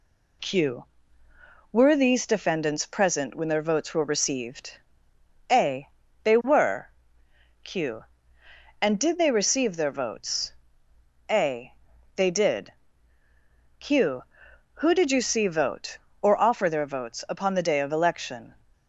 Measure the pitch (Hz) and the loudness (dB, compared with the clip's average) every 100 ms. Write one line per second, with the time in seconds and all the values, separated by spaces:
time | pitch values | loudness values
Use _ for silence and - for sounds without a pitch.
0 | _ _ _ _ - 190 147 123 - _ | _ _ _ _ -4 0 0 -4 -16 _
1 | _ - - - - - _ 214 269 302 | _ -20 -20 -20 -20 -20 _ 4 6 6
2 | 254 254 - 208 - 160 151 151 - - | 4 2 0 -2 0 0 -2 -2 -6 0
3 | 190 151 131 - 160 156 156 156 - 165 | 0 0 -6 -6 -2 -2 0 -2 -2 -4
4 | 147 147 - 135 120 - - - _ _ | -2 -2 -2 -4 -8 -14 -20 -20 _ _
5 | _ _ _ _ - 247 160 131 143 _ | _ _ _ _ 0 2 2 -4 -12 _
6 | _ _ 220 226 240 285 120 98 - _ | _ _ 2 2 4 2 2 -2 -10 _
7 | _ _ _ _ _ _ - 196 143 110 | _ _ _ _ _ _ -10 -6 -6 -6
8 | - _ _ _ - - - _ 208 202 | -16 _ _ _ -20 -20 -20 _ 0 2
9 | 320 339 320 226 190 269 240 165 147 127 | 0 2 2 2 0 0 -2 -2 -4 -2
10 | 120 - - - - - _ _ _ _ | -6 -6 -8 -6 -8 -12 _ _ _ _
11 | _ _ - 208 151 120 127 _ _ - | _ _ -2 0 0 -4 -12 _ _ -20
12 | _ - 185 175 196 107 - _ _ _ | _ -2 0 2 0 0 -8 _ _ _
13 | _ _ _ _ _ _ _ _ - 285 | _ _ _ _ _ _ _ _ 0 2
14 | 170 127 - _ - - _ - 311 349 | 2 -2 -14 _ -20 -20 _ -2 2 2
15 | 294 269 220 226 202 160 131 - - - | 4 2 0 0 0 0 0 -2 -14 -18
16 | _ _ 202 208 214 240 185 156 143 135 | _ _ 2 4 2 2 -2 -2 -4 -6
17 | 117 - - 180 196 190 170 147 139 156 | -8 -12 -10 -4 -2 0 0 0 0 0
18 | 170 165 - 123 110 - _ _ | 0 0 -10 -12 -14 -20 _ _